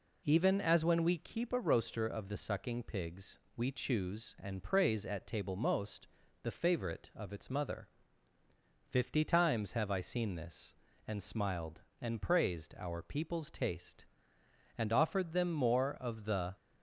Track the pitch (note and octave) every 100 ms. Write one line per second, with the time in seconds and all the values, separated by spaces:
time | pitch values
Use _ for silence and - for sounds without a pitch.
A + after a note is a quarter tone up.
0 | _ _ - D#3+ F#3 G3 E3 E3 D#3+ E3+
1 | E3 F3 - A3+ A#3+ B3 F#3 B2 - -
2 | A2 G#2+ G2 G2+ - G2+ - A#2+ - G2+
3 | E2+ F2+ - - _ - B2 - - A2+
4 | F2+ G#2 - - G2+ F#2+ - F#3+ D#3+ A2
5 | G#2 G2+ - A2 F#2+ F#2 D3 C#3+ G2+ -
6 | - _ - _ A#2+ - F3 D#3+ F#2 E2+
7 | - - G2+ G2+ - C3+ B2+ - - _
8 | _ _ _ _ _ _ _ _ _ B2+
9 | B2 D#3 D#3 E3+ E3+ A#2 G2+ A#2 G2+ F#2+
10 | - B2 A2 E2+ E2+ - - - _ _
11 | - G#2 - A2 G2+ F2 E2 D#2+ - _
12 | A#2+ A2+ - F3 A2+ E2+ D#2+ - F#2 E2+
13 | - C#3+ D#3+ E3+ D#3 - A#2 F2 - -
14 | - _ _ _ _ _ _ - A2 A2+
15 | D#3 G3 F3 E3+ F3+ D#3+ B2 B2 C3+ -
16 | B2+ A2+ G#2+ G2 F2+ F#2 _ _